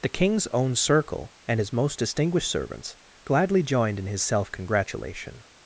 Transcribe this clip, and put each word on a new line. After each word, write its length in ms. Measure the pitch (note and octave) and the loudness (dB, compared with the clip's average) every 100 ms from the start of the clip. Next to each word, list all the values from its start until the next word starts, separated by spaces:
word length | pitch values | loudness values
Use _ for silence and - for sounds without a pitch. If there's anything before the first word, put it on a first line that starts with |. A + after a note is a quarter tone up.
The 60 | - | -4
king's 380 | - F#3 G#3+ - | 2 2 2 0
own 280 | A#2+ C3 | 0 2
circle 600 | B2 - D#3 - - - - - | 0 4 2 2 -8 -8 -10 -2
and 120 | A2+ | 0
his 120 | G2+ | 0
most 280 | A#2 C#3+ - | 0 0 0
distinguished 500 | A2+ - D#3+ F3 - | -2 0 0 0 0
servants 480 | - C2 - - - - - | -4 -4 -8 -12 -16 -20 -20
gladly 380 | - C#3 F#3 F#3+ | 0 2 4 2
joined 380 | C#3+ C3 A2 G2+ | 4 2 2 0
in 80 | G2 | -4
his 160 | G2+ | -2
self 280 | - G#2+ G2 | 0 0 0
congratulation. 920 | - F#2 G#2 F#2+ - A#1+ F2+ - A#2+ - - | -6 0 0 0 -6 -8 -10 -12 -14 -20 -20